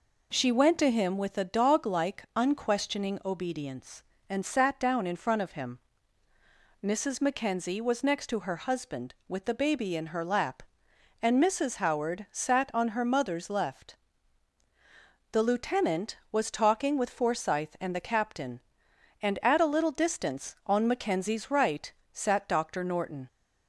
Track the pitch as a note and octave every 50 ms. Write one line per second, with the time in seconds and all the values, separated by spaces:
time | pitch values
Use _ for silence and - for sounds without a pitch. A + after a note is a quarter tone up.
0 | _ _ _ _ _ _ - - - B3+ A#3 A#3 C#4 D#4+ F4 - D#4 C4+ A3+ A3+
1 | G3 F3+ F#3+ G3 G3 G3 - G#3 F#3+ F3+ - A3+ A#3+ C4+ D4+ D#4+ - A3+ F#3 E3+
2 | E3 F#3+ - - - _ _ A3+ B3 C#4 C#4+ - - - G#3 G3+ - - - G#3
3 | G3+ G3 G3+ F#3+ - F#3+ F#3+ F3 F#3 F3 E3 D#3 D3 C3+ C3 B2+ - - - -
4 | _ _ _ _ _ _ F#3+ G3 F#3 - - C4 C4 C#4 C4+ _ - B3 C4 B3
5 | F#3 F3 F3 - - A#3+ A3+ G#3+ F#3+ E3 - D3+ C3 B2 B2 A#2+ _ _ _ _
6 | _ _ _ _ _ _ _ _ _ _ _ _ _ _ _ _ - G3 G#3+ A3
7 | - C#4+ B3+ - C#4 C#4+ C#4 - A3+ G#3 F#3 F3+ E3 F3+ F#3 G#3 A#3 A#3+ A#3+ A#3
8 | - C#4 C#4+ C#4+ - - A#3+ G#3 F3 F#3+ F3 - - - B3+ B3+ - _ D3+ B2
9 | B2 B2 - _ _ - F3 F#3+ - - A#3 - C#4 D4+ D4+ B3+ A3+ F#3+ E3+ D#3+
10 | D#3+ D#3+ E3 F3 E3 E3+ G3 G3+ E3 C3 - - - _ _ _ _ _ _ _
11 | _ _ _ _ - A#3 B3 B3+ D#4 F#4+ - - D4 B3 - - G3+ E3 D#3 D3+
12 | D3+ D#3+ F3 G3 G3+ _ - - - - B3 B3+ C4+ - - A#3 A#3 A#3 G3+ B3
13 | A#3+ A#3+ B3+ C#4 C#4 G#3 E3+ E3+ F3+ - G3+ G3+ F3 C#3 C3 - - - - _
14 | _ _ _ _ _ _ _ _ _ _ _ _ _ _ _ _ _ _ - -
15 | - _ _ _ _ _ - A3 A3 A#3 B3 A#3+ - - F4 G4 F#4+ F#3+ D#3+ D#3+
16 | G3 - - - _ _ - A3 A3 - - - A3+ G#3+ A3 A3 C#4 C#4 D4 C#4
17 | B3 A#3+ - - B3 A#3 A#3+ - - - D#3 D3 D#3 - - - F#3+ F#3 F3 F3+
18 | - - A3+ A3 G#3+ G#3+ - - C#3+ B2+ A#2+ A#2+ _ _ _ _ _ _ _ _
19 | _ _ _ _ - G2+ G3 - - A#3 C#4+ D#4+ E4+ D4+ C#4+ D#4+ D#4+ D#4+ C4+ -
20 | D#4+ E4+ - - - D3+ C3 C#3 - - - _ _ - G3 G#3 A3 A#3 B3 B3
21 | - A3 F#3+ F#3+ F3+ G3+ A3 A3 - - C#4 C#4+ B3+ F#3 D3 - - - _ _
22 | _ _ _ - - G#3+ G3 G3+ G3+ - F#3 D#3 D#3+ - - F#3 F3+ F3+ F3+ F3
23 | E3 - D3+ C#3 C3 B2+ _ _ _ _ _ _ _